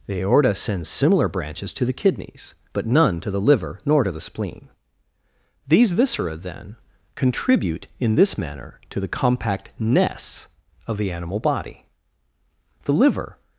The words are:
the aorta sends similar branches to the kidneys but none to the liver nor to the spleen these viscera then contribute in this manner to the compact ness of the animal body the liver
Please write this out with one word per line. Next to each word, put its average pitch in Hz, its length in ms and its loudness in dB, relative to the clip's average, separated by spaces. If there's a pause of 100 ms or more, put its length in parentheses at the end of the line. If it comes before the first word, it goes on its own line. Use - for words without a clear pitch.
the 95 140 -4
aorta 113 340 4
sends 92 340 -2
similar 151 380 2
branches 85 460 -6
to - 120 -2
the 127 80 -2
kidneys - 600 -4 (180)
but 104 120 -4
none 120 360 2
to 104 100 -4
the 98 100 -2
liver 101 440 2
nor 143 180 2
to 95 80 0
the 73 100 -8
spleen - 480 -8 (960)
these 190 240 6
viscera 170 440 0
then 90 420 -10 (380)
contribute 127 720 0 (120)
in 110 160 2
this 185 220 4
manner 71 420 -8 (100)
to - 100 -4
the 95 80 -2
compact 120 720 -2
ness - 680 0 (400)
of 107 100 -4
the 101 140 -2
animal 87 280 -4
body 110 460 -4 (1000)
the 143 80 0
liver 175 460 2 (200)